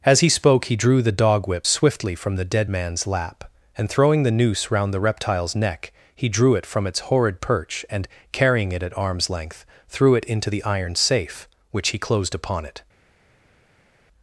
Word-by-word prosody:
As 135 Hz, -1 st, +7 dB
he 170 Hz, -, +6 dB
spoke 135 Hz, -4 st, +5 dB
he 120 Hz, -, -1 dB
drew 125 Hz, +4 st, +3 dB
the 115 Hz, -, +2 dB
dog 105 Hz, -1 st, +2 dB
whip 90 Hz, -2 st, -3 dB
swiftly 145 Hz, -, +2 dB
from 95 Hz, +3 st, -5 dB
the 95 Hz, -, -4 dB
dead 105 Hz, +1 st, -1 dB
man's 90 Hz, -2 st, -4 dB
lap, 95 Hz, -4 st, -6 dB, 0.3 s
and 105 Hz, -, -4 dB
throwing 150 Hz, +3 st, +4 dB
the 125 Hz, -4 st, +2 dB
noose 110 Hz, -4 st, +1 dB
round 100 Hz, -2 st, 0 dB
the 95 Hz, -, -2 dB
reptile's 90 Hz, -4 st, -2 dB
neck 105 Hz, -6 st, -3 dB, 0.2 s
he 125 Hz, -, -2 dB
drew 120 Hz, +5 st, +4 dB
it -, -, -3 dB
from 105 Hz, -2 st, -3 dB
its 95 Hz, -, -4 dB
horrid 115 Hz, -8 st, +1 dB
perch -, -, -3 dB
and, 100 Hz, -3 st, -6 dB, 0.2 s
carrying 125 Hz, -8 st, +2 dB
it 90 Hz, 0 st, -5 dB
at 90 Hz, +1 st, -8 dB
arm's 95 Hz, -1 st, -1 dB
length, 80 Hz, -2 st, -9 dB, 0.2 s
threw 135 Hz, -1 st, +4 dB
it 115 Hz, -, +1 dB
into 110 Hz, -2 st, -3 dB
the 105 Hz, -1 st, -4 dB
iron 95 Hz, -4 st, -3 dB
safe, -, -, +1 dB, 0.2 s
which -, -, 0 dB
he -, -, -4 dB
closed 100 Hz, -6 st, -2 dB
upon -, -, -6 dB
it. -, -, -16 dB
105 Hz, 195 wpm, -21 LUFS, 95-120 Hz, 0.3 s, As